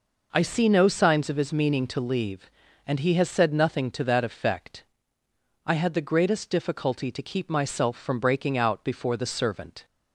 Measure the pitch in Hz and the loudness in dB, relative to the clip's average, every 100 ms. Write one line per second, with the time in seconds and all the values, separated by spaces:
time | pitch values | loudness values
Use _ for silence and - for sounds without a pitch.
0 | _ _ _ 160 175 - 226 202 196 - | _ _ _ 0 0 2 4 6 4 4
1 | 180 151 143 143 143 151 151 143 127 - | 4 4 0 -2 -2 0 0 0 -2 -4
2 | 123 127 107 95 - _ _ _ - 143 | -2 -2 -2 -8 -16 _ _ _ -6 -2
3 | 170 170 175 - 165 151 151 - 127 - | 0 2 0 2 2 4 0 0 -4 -4
4 | 123 123 117 - 120 92 - - _ _ | 0 0 0 -2 -2 -2 -8 -20 _ _
5 | _ _ _ _ _ _ - 160 175 165 | _ _ _ _ _ _ -2 0 0 -2
6 | 147 160 180 214 - 175 - 156 139 120 | 0 0 2 -2 -2 -2 -2 -4 -4 -2
7 | 131 - - 190 180 156 139 - 123 - | -6 -8 -6 -6 -2 -2 -2 -2 -2 -2
8 | - 123 127 139 143 131 117 101 - 120 | -6 0 0 0 0 0 0 0 -4 -4
9 | 123 117 123 - 117 95 82 - - _ | -4 -2 -4 -2 -4 -4 -12 -18 -20 _
10 | _ | _